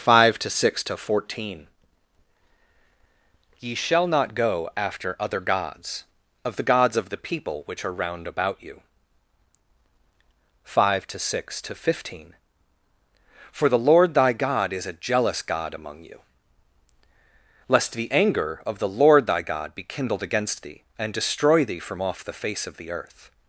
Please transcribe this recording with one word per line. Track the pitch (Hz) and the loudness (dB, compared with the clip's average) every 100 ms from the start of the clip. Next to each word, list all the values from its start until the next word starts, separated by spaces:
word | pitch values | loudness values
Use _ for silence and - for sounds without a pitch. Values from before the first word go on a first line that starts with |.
Five | - 117 113 107 | 8 8 8 4
to | 104 | -6
six | - 117 - | 0 0 0
to | - 92 | -6 -8
fourteen | - 104 - - 107 85 76 _ _ _ _ _ _ _ _ _ _ _ _ _ _ _ _ _ _ _ | -2 -2 -2 -10 -10 -12 -18 _ _ _ _ _ _ _ _ _ _ _ _ _ _ _ _ _ _ _
Ye | 120 | -8
shall | 117 - 165 180 | -6 0 2 2
not | 156 117 | 0 0
go | 107 113 90 82 | 0 0 0 -4
after | - 101 - 92 - | -4 -6 -4 -8 -4
other | 104 101 | -4 -4
gods, | 92 95 82 - - - _ _ _ _ | 0 0 -2 -10 -14 -14 _ _ _ _
of | 123 110 | -6 -4
the | |
gods | 123 127 127 117 | 2 4 4 2
of | 92 | -4
the | 98 | -10
people | - 165 98 73 73 | -6 -6 -6 -8 -8
which | 90 | -8
are | 98 | -6
round | 90 87 87 85 | -4 -6 -6 -8
about | 87 95 - | -2 -4 -4
you; | 82 - _ _ _ _ _ _ _ _ _ _ _ _ _ _ _ _ _ _ | -16 -18 _ _ _ _ _ _ _ _ _ _ _ _ _ _ _ _ _ _
five | - - 101 98 - | -2 2 2 2 -4
to | 95 | -10
six | - 95 - - | -6 -6 -8 -14
to | - | -12
fifteen | 101 - 160 - 85 78 - _ _ _ _ _ _ _ _ _ - - | -4 -2 -2 -8 -16 -18 -20 _ _ _ _ _ _ _ _ _ -20 -20
(For | - 143 | 0 2
the | 120 | 4
LORD | 123 165 175 | 6 6 6
thy | 143 131 | 4 2
God | 117 135 127 95 | 2 -2 0 -2
is | 92 95 | -4 -8
a | 85 | -10
jealous | - 123 113 92 | 0 2 2 -2
God | - 82 78 | -6 -4 -4
among | 78 78 78 82 | -10 -14 -16 -18
you) | - _ _ _ _ _ _ _ _ _ _ _ _ _ _ - | -20 _ _ _ _ _ _ _ _ _ _ _ _ _ _ 2
lest | 127 - | 2 2
the | 117 117 | -6 -2
anger | 139 208 104 78 80 - | 2 2 0 -2 -4 -6
of | 104 | -4
the | 101 | -4
LORD | 101 147 147 107 | 4 8 8 6
thy | 87 | -2
God | 82 78 78 | -2 -6 -6
be | - | -12
kindled | - - 127 101 | -12 -6 -4 -2
against | 90 110 104 - | -2 -2 -2 -8
thee, | 73 - _ - | -12 -18 _ -10
and | 107 | -8
destroy | 107 - - 147 160 117 | -4 -6 0 4 4 2
thee | 87 | -6
from | - 90 | -8 -6
off | 95 - | -4 -6
the | - | -12
face | - 110 101 - | -8 -8 -8 -12
of | - | -12
the | 82 | -10
earth. | 85 - - - _ | -10 -10 -20 -20 _